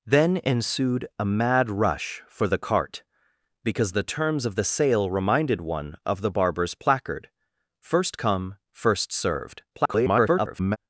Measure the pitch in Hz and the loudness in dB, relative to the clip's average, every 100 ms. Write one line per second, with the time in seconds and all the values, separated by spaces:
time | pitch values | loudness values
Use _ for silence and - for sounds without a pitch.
0 | 110 139 160 185 - 120 - - 131 123 | 4 4 4 2 0 0 -2 -2 0 0
1 | 120 - 101 104 120 127 123 101 104 73 | -4 -4 0 2 2 2 2 2 0 0
2 | - - - - 104 90 - 104 73 - | -8 -12 -18 -4 0 0 2 0 0 -10
3 | _ _ _ _ _ _ 117 104 104 98 | _ _ _ _ _ _ -4 0 0 0
4 | 98 - 156 156 117 98 98 - 147 113 | -4 -2 -2 0 -2 -2 -4 0 2 2
5 | 98 95 95 131 151 98 80 80 73 80 | 2 0 2 2 2 -2 -2 -4 -6 -8
6 | - 98 101 98 92 82 87 - - 131 | -4 -2 -2 2 0 2 -4 -2 -2 -2
7 | - 73 - _ _ _ _ _ - 170 | -2 -10 -10 _ _ _ _ _ -2 -2
8 | 185 - 113 95 92 98 _ - 117 101 | 0 -2 -2 0 -4 -12 _ -2 0 0
9 | - - 95 76 - - _ - 143 110 | -4 -4 -2 -2 -6 -16 _ -4 -2 0
10 | 117 107 113 180 107 - 95 104 | 2 4 4 2 0 -2 -2 -2